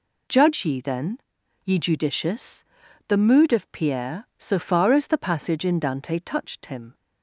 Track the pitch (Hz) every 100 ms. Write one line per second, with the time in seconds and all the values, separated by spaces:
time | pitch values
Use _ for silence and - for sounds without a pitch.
0 | _ _ _ 247 311 302 170 131 131 123
1 | 156 233 _ _ _ _ - 190 180 156
2 | 147 - 156 220 - - _ _ _ _
3 | - 202 214 269 320 226 - - 151 131
4 | 123 165 - _ - 185 - 175 196 285
5 | - 311 185 160 - 160 185 175 147 135
6 | - 170 - 285 - - - 131 117 _
7 | _ _